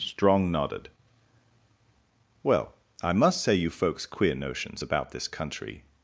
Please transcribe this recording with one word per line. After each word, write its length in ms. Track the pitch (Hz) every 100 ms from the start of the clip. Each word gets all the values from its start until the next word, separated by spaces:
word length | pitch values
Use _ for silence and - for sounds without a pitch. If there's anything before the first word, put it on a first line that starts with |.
Strong 500 | - - 98 98 92
nodded. 380 | 80 71 50 - _ _ _ _ _ _ _ _ _ _ _ _ _ _ _
"Well, 320 | 147 95 53 _ _ -
I 100 | 87
must 300 | 92 165 180
say 100 | -
you 160 | 98 82
folks 360 | - 87 76
queer 300 | - - 92
notions 480 | 67 69 64 - 69
about 300 | 73 76 67
this 160 | 64 -
country. 560 | - 76 - 53 - _ _